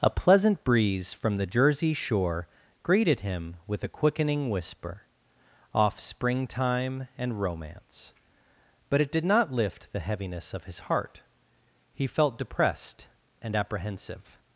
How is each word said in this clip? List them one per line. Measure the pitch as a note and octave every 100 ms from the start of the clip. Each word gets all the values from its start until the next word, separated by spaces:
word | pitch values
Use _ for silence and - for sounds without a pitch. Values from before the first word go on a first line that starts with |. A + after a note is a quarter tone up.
A | A2
pleasant | - - G3 G#3 G3
breeze | - A#2+ G#2+ F#2+ F2+
from | - A2
the | G2+
Jersey | F#2 A2+ C#3+ C#3+ D#3+
shore | D#3 - G#2 F2+ E2+ E2+ _ _ _
greeted | - G3 G3+ B2+
him | G2 F2+ E2 F2 -
with | G#2
a | G2
quickening | - D3 - D3+ D3 C3+
whisper | G2 - - - G2+ _ _ _ _ _ _ _
off | A2+ G#2+ -
springtime | - - B2 B2+ C3 - B2+ B2 C3 C3 C3 -
and | B2 G#2+
romance, | F#2+ E2 D#2 D#2 _ - - _ _ _ _ _ _ _ _
but | C#3+
it | C#3+
did | D#3+
not | E3+ G#3+ F3
lift | B2+ G2+ - -
the | G2
heaviness | E2 G2+ F#2+ F2 -
of | F#2
his | - -
heart. | - D3 - - _ _ _ _ _ _ _
He | - C3+
felt | - D3 A#2
depressed | C3 - C3 E2 - - - _ _ _
and | A2+
apprehensive. | G#2+ G2+ G2+ G2+ F#2+ - F2+ - - _